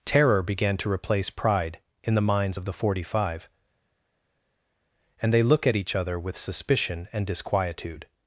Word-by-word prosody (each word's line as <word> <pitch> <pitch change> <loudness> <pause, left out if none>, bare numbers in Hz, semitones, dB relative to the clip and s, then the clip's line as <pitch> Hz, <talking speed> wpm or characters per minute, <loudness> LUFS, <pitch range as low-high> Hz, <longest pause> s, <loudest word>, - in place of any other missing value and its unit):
Terror 130 -10 +5
began 100 +1 -1
to 105 - -3
replace 95 +1 -1
pride 95 -5 -1 0.2
in 115 - 0
the 105 - +3
minds 100 -2 +1
of 95 - -7
the 100 - -5
Forty 95 -3 -2
five, 85 -2 -3 1.7
and 115 0 +2
they 115 0 +6
look 145 +5 +4
at 120 - +3
each 95 -2 -2
other 90 -2 -2
with 90 +2 -7
suspicion 85 +1 +1
and 105 -3 -3
disquietude. 85 -4 -2
100 Hz, 160 wpm, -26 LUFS, 90-105 Hz, 1.7 s, they